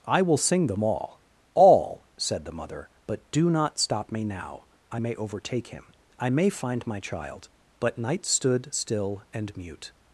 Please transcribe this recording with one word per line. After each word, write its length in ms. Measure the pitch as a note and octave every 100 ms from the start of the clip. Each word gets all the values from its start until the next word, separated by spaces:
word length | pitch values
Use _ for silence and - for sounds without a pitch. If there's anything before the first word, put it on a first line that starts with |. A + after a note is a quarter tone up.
"I 160 | - D3
will 160 | F#3 D3
sing 300 | - F#3 D3
them 160 | G2
all, 380 | G#2+ G2 - - _ _ _
all!" 520 | - F#3 A#2 - - _ -
said 280 | - F#2
the 60 | D2+
mother. 380 | D#2+ D2+ D2+ - _ -
"But 220 | G#2+ _
do 180 | D3 E3+
not 300 | D#3+ D3+ -
stop 320 | - A2 -
me 120 | A2
now 420 | G#2+ F#2+ D2+ C#2+ - _ _
I 100 | A#2
may 160 | A#2 A#2
overtake 520 | G#2 G#2 - B2 -
him 240 | D2+ - _ _ -
I 120 | B2+
may 200 | C3+ G3
find 360 | - B2+ A#2+ A#2+
my 140 | G2+
child!" 500 | - E2+ D2 - - _ _ _
But 180 | A#2+ -
Night 280 | A#2 F#3 -
stood 480 | - C3+ B2+ C3+
still 500 | - - A2 G2 G2+ -
and 220 | A2+ G#2 F#2
mute. 380 | F2 - - _ _